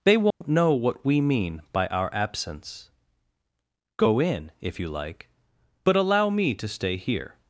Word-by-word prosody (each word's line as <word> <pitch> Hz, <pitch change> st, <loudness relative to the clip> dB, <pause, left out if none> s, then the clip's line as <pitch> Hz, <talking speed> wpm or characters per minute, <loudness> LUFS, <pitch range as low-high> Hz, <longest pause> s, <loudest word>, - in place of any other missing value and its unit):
They 200 Hz, +2 st, +8 dB
won't 210 Hz, -2 st, 0 dB
know 160 Hz, +1 st, +4 dB
what 125 Hz, 0 st, -1 dB
we 145 Hz, +1 st, +4 dB
mean 100 Hz, -, 0 dB
by 95 Hz, -1 st, +1 dB
our 95 Hz, 0 st, -2 dB
absence." 105 Hz, -7 st, -6 dB, 1.1 s
"Go 110 Hz, +2 st, +4 dB
in, 150 Hz, -, -1 dB
if 90 Hz, -1 st, -7 dB
you 85 Hz, -, -4 dB
like, 75 Hz, +1 st, -9 dB, 0.6 s
but 190 Hz, -, +5 dB
allow 200 Hz, +2 st, +4 dB
me 200 Hz, -, +1 dB
to 105 Hz, -, -8 dB
stay 95 Hz, -4 st, -3 dB
here." 95 Hz, -, -5 dB
120 Hz, 160 wpm, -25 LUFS, -, 1.1 s, They